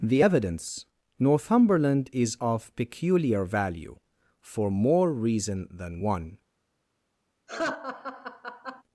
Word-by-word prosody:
The 130 +6 +4
evidence 105 - +1 0.3
Northumberland 150 - +4
is 120 -2 -1
of 115 -1 -3
peculiar 125 - 0
value 90 -5 -4 0.4
for 105 -2 -4
more 150 - +3
reason 110 - -2
than 90 0 -11
one. 95 -4 -4
115 Hz, 80 wpm, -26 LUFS, 100-145 Hz, 0.4 s, The